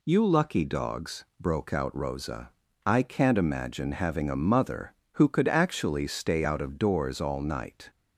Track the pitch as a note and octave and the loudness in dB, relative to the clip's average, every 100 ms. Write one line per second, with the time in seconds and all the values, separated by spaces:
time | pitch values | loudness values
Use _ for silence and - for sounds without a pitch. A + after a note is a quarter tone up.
0 | - F#3+ A3 D#3+ D3 F#2+ C#2+ C#2+ A#1+ A#1+ | 2 2 4 4 4 0 0 -2 -2 -6
1 | E2+ - - _ E2+ D#2 - D2 C2+ C#2 | -8 -12 -16 _ -2 -2 0 -2 -2 -4
2 | C2+ C2 - A1+ A#1+ _ _ _ F#2+ A#2 | -6 -6 -8 -10 -12 _ _ _ 0 2
3 | C3 - C3 G#2+ E2 C2 B1 B1 C#2 C#2+ | 0 2 4 4 2 0 -6 -4 -4 -2
4 | F2 D#2 D2 C2+ E2 B2 - A#1+ - _ | -2 -2 -2 0 2 2 2 -6 -10 _
5 | _ - D3+ - C3+ D#3 F3+ - F#2 D2 | _ 2 4 4 2 2 0 0 -2 -2
6 | D2 - - E2 D2+ D2+ C#2 C#2+ G#2+ F2+ | -4 -4 -2 0 0 -2 -6 0 0 2
7 | C2 C2 D2 C#2 D2 C#2 - _ - _ | -2 -4 -4 -4 -4 -4 -6 _ -20 _
8 | _ | _